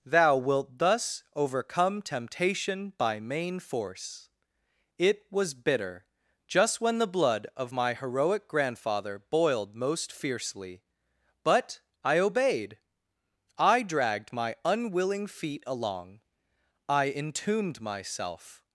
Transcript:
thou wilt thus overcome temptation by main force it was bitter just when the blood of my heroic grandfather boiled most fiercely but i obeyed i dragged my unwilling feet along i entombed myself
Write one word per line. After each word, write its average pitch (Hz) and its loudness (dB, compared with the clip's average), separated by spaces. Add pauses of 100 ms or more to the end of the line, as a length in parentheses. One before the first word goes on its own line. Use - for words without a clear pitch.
thou 156 6
wilt 135 0
thus 190 0 (120)
overcome 151 0
temptation 190 -4
by 110 0
main 165 -4
force - -8 (680)
it 202 2
was 190 -2
bitter 107 -2 (420)
just 202 2
when 233 2
the 226 2
blood 139 2
of 127 -6
my 123 0
heroic 135 -2
grandfather 107 -2
boiled 120 0
most 135 -4
fiercely 98 -8 (640)
but - 2 (220)
i 147 4
obeyed 190 0 (760)
i 214 6
dragged 123 -2
my 117 -4
unwilling 202 0
feet 147 -8
along 101 -6 (680)
i 143 2
entombed 156 -2
myself 98 -8 (100)